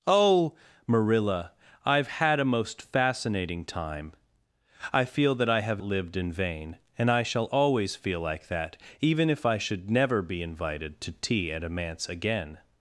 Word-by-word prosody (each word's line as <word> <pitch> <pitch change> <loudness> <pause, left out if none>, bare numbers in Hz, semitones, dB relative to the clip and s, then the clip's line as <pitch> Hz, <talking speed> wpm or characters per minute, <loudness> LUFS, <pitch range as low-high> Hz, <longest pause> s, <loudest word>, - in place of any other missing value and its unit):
"Oh, 190 -5 +6 0.3
Marilla, 110 -6 +2 0.3
I've 140 -1 +4
had 155 +5 +3
a 140 - +2
most 115 -4 -1
fascinating 110 -8 -1
time. 80 -3 -8 0.8
I 130 -1 +4
feel 135 +2 +2
that 120 -2 +1
I 115 -1 +4
have 105 -2 -3
lived 95 -3 -4
in 90 -2 -3
vain 80 -2 -5 0.2
and 120 +1 +2
I 120 0 +4
shall 115 0 -1
always 130 -6 +2
feel 95 -3 -3
like 80 -1 -5
that 80 -2 -4 0.2
even 160 +2 +3
if 145 -5 -1
I 115 -2 +3
should 100 -1 -4
never 125 -2 +3
be 85 0 -6
invited 80 -2 -6
to - - -8
tea 95 -10 -1
at 80 +1 -6
a 85 - -6
manse 85 -1 -5
again. 85 -3 -3
105 Hz, 170 wpm, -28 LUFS, 85-125 Hz, 0.8 s, Oh